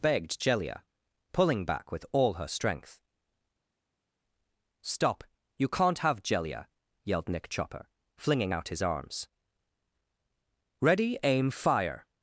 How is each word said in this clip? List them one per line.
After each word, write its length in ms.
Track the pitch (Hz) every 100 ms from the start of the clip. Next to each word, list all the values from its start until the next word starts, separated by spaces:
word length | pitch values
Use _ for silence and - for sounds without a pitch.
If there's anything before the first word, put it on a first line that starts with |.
begged 400 | 156 131 82 -
Jellia, 420 | 135 117 76 50 _ _ _ _ _
pulling 320 | - 180 113
back 260 | 85 80 -
with 140 | 82 -
all 220 | 139 123
her 120 | 85 76
strength. 540 | - 113 76 - - _ _ _ _ _ _ _ _ _ _ _ _ _ _ _ _ _ _
"Stop! 420 | - - 147 104 - _ _ _
You 100 | 135
can't 320 | - 185 170
have 220 | 160 113
Jellia," 440 | - 98 80 58 - _ _ _
yelled 260 | 104 87 85
Nick 180 | 85 -
Chopper, 380 | - 82 - - _ _ _
flinging 360 | - 139 95
out 180 | 85 -
his 120 | 85
arms. 460 | 92 76 - - - _ _ _ _ _ _ _ _ _ _ _ _ _ _ _
"Ready 360 | 139 190 226 240
aim 300 | 143 131 131
fire!" 540 | - 165 123 87 64 _ _